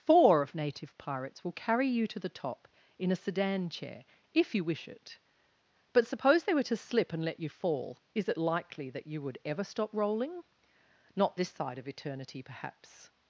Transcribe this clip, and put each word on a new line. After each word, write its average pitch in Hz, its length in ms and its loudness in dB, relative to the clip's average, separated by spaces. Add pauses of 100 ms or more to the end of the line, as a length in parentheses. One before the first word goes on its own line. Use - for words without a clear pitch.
Four 262 380 8
of 139 140 -4
native 151 420 -6
pirates 135 460 -8
will 180 80 -6
carry 240 360 0
you 233 200 0
to - 120 -8
the 180 80 -6
top - 400 -8 (300)
in 185 140 0
a 185 40 4
sedan 190 540 -2
chair, - 340 -12 (300)
if 330 220 2
you 190 100 0
wish 160 240 -4
it, - 300 -18 (760)
but 233 140 6
suppose 277 380 4
they 381 100 2
were 285 100 4
to 233 120 0
slip - 360 -2
and 160 100 -4
let 160 160 -4
you 156 120 -6
fall, 143 500 -4 (160)
is 208 160 -2
it - 80 -2
likely 165 540 -2
that 139 160 -10
you 151 160 -6
would 131 200 -8
ever 151 200 -4
stop - 280 -4
rolling? 220 500 -2 (720)
Not 190 200 2
this 180 140 -2
side 131 300 -8
of 123 100 -10
eternity, 135 540 -10
perhaps. - 680 -14 (200)